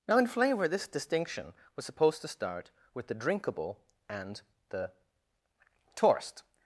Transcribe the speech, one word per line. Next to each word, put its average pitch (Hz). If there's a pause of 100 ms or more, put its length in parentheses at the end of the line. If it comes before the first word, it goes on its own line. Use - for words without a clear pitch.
Now 214
in 247
flavour 240
this 180
distinction 147 (220)
was 135
supposed 156
to -
start 90 (220)
with 123
the 120
drinkable 113 (260)
and 101 (280)
the 95 (1040)
Torst. - (220)